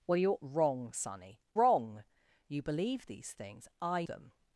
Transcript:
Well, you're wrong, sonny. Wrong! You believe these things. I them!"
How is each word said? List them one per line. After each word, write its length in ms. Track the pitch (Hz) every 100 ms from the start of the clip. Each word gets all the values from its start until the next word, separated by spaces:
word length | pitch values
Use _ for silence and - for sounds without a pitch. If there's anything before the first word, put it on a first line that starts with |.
| -
Well, 100 | 175
you're 240 | 185 196
wrong, 520 | 139 147 156 131 120
sonny. 480 | - - 98 92 - _
Wrong! 500 | 214 247 185 113 107 - _ _ _ _
You 160 | 143
believe 420 | 147 151 214 262
these 280 | - 220 -
things. 340 | - 101 110 - _
I 240 | 170 180
them!" 300 | 170 - 135 _ _